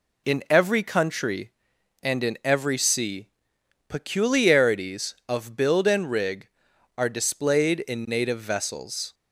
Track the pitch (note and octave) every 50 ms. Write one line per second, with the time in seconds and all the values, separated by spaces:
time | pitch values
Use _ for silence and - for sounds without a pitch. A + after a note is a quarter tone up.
0 | _ _ _ _ _ C#3 C#3+ C#3 - _ D3+ E3+ F#3 F#3 A#3 A3+ G3+ - - F#3
1 | D#3+ D#3+ - - - A#2+ G2 G2 G2+ A2+ _ _ _ _ _ _ _ _ _ _
2 | - C3+ C3 B2+ B2 A#2 A2+ - - C3+ C#3 C#3 C3+ C#3+ C3+ B2+ - - - B2+
3 | A#2 G#2 G2 F#2+ G2+ _ _ _ _ _ _ _ _ _ _ _ _ _ - D3
4 | _ - - F#3+ G#3+ A#3+ C4 C#4 A#3+ F3 D3+ C#3 C3 A#2 A2 F#2+ F#2+ F#2+ F#2+ G#2
5 | - - - _ _ - B2 A#2+ A2+ A#2 A2+ - C3+ C#3+ E3 F#3 F#3+ G#3 G3+ G3+
6 | F#3 C3+ A#2+ A2 G2 F#2+ G2 G2 - _ _ _ _ _ _ _ _ _ _ -
7 | B2 A#2+ A#2 A#2 - - - _ C#3+ C#3+ C#3+ D3+ D3+ D#3+ E3+ D#3+ - - B2 A#2
8 | A2+ A#2 A#2 A#2 A#2+ A#2+ A#2+ A2+ A2 G#2+ G#2 G2+ - - - D2 B1+ - - -
9 | - - _ _ _ _